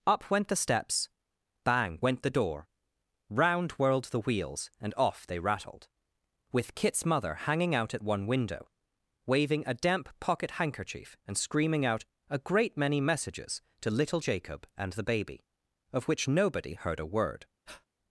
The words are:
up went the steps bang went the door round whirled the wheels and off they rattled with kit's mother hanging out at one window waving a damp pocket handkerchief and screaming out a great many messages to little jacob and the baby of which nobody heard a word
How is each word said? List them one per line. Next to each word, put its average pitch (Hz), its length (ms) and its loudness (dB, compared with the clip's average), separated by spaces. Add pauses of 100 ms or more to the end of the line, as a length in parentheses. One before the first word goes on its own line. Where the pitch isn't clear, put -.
up - 240 2
went 202 160 2
the 196 80 0
steps - 540 0 (540)
bang 117 380 2
went 127 220 2
the 135 80 0
door 85 360 0 (640)
round 170 440 2
whirled 135 320 2
the 120 160 -2
wheels 90 580 -2
and 104 180 -4
off - 300 0
they 90 100 -4
rattled 98 520 -4 (640)
with - 220 0
kit's - 320 0
mother 127 300 0
hanging 165 400 2
out 113 180 0
at 123 80 -6
one 101 260 0
window 117 400 -2 (600)
waving 147 400 2
a 131 60 -2
damp 175 360 0 (100)
pocket - 320 -2
handkerchief - 640 -6 (120)
and 101 100 -4
screaming 151 480 2
out 113 180 0 (240)
a 143 120 -4
great 208 360 0
many 147 240 2
messages - 600 -2 (180)
to - 120 -2
little 147 280 2
jacob 92 480 -4 (120)
and 95 160 -4
the 107 100 -6
baby 101 380 -2 (500)
of 131 160 -2
which 156 180 0
nobody 135 480 0
heard 82 280 -4
a 78 60 -4
word 92 420 -2 (640)